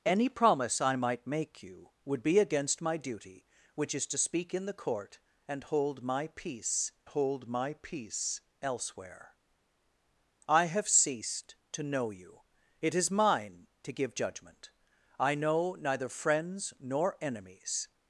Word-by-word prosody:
Any 225 +8 +4
promise 215 - +4
I 130 0 +4
might 120 -1 -1
make 150 +1 -4
you 90 0 -18
would 140 0 -3
be 155 +7 +6
against 150 -9 +2
my 165 0 0
duty, 105 - -11 0.3
which 150 0 -2
is 140 -3 -1
to 145 - -3
speak 170 +6 +1
in 185 +1 -2
the 200 - -5
Court 100 - -6 0.3
and 140 -2 -6
hold 145 -3 -1
my 130 +4 -2
peace 120 -8 -2 0.2
hold 135 -3 -1
my 125 +4 -3
peace 115 - -4 0.2
elsewhere. - - -7 1.1
I 160 +3 +7
have 210 +5 -1
ceased 125 -8 +5 0.2
to 155 - -4
know 135 -6 -2
you. 90 -3 -18 0.4
It 160 +1 +1
is 180 0 +4
mine 110 - +2 0.2
to - - -8
give - - -3
judgment; - - -6 0.5
I 140 +3 +3
know 160 +5 +1
neither 135 -5 -2
friends 170 +9 -1
nor 145 +8 -1
enemies." 105 -10 -4
145 Hz, 145 wpm, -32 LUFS, 125-165 Hz, 1.1 s, I